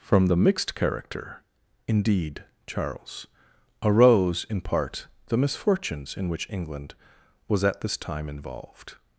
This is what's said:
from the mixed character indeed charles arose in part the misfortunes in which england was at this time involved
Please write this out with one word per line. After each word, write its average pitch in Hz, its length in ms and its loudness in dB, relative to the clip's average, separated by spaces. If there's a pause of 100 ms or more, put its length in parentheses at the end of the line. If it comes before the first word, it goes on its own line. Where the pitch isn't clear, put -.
from 95 260 4
the 90 100 4
mixed 92 380 2
character - 680 -6 (440)
indeed 101 580 0 (220)
charles - 600 -8 (540)
arose 104 680 6
in 101 140 -2
part - 440 -2 (200)
the 117 120 0
misfortunes 131 760 -2
in 92 140 -4
which 82 200 -4
england 76 440 -8 (540)
was 98 160 0
at - 180 0
this - 160 -6
time 76 320 -8
involved 71 680 -14 (240)